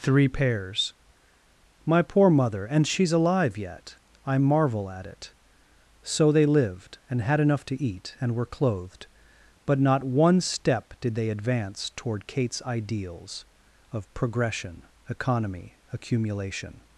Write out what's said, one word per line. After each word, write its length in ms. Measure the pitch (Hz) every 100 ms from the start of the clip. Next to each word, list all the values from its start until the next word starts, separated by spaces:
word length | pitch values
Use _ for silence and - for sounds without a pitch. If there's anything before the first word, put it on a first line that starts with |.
Three 260 | - 139 135
pairs! 680 | - 135 110 92 107 - _ _ _ _ _ _ _ _ _
My 160 | - 165
poor 300 | 165 202 196
mother! 340 | 147 123 101
And 220 | 104 151 147
she's 240 | - 180
alive 440 | 165 165 185 147
yet! 420 | 104 92 80 - - _ _
I 140 | - 135
marvel 500 | 139 151 147 107 95
at 160 | 92
it." 260 | 92 - - _ _ _ _ _ _ _
So 260 | - - 151
they 160 | 151 147
lived, 520 | 147 110 90 - - _
and 100 | 123
had 200 | 107 151
enough 240 | 147 143
to 180 | - 135
eat, 320 | 139 92 - -
and 160 | 123 117
were 100 | 120
clothed, 640 | - 135 98 90 - - _ _ _ _ _ -
but 140 | 139
not 240 | 139 135
one 360 | 135 127 165 185
step 540 | - - - 117 - -
did 160 | 123 113
they 140 | 110
advance 600 | 104 107 123 98 101 - -
toward 320 | 123 107 -
Kate's 340 | - 123 -
ideals 800 | 127 117 107 110 92 85 85 - - _ _ _ _
of 160 | 113 -
progression, 720 | - 127 120 117 - 95 80 - _ -
economy, 680 | - - 120 107 90 101 _ _
accumulation. 880 | 117 - 120 110 101 98 - - - _